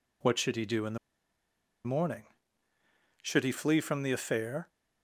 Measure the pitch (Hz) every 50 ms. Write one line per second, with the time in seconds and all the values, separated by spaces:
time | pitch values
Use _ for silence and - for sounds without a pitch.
0 | _ _ _ _ - 123 117 - - 131 110 117 110 101 117 110 107 107 110 117
1 | _ _ _ _ _ _ _ _ _ _ _ _ _ _ _ _ - 120 131 151
2 | 175 160 113 107 - - _ _ _ _ _ _ _ _ _ _ _ _ _ _
3 | _ _ _ _ - - - 151 131 131 113 - - 147 156 160 - - 151 143
4 | 139 135 127 120 - - 127 113 113 113 127 160 180 _ _ _ _ _ _ _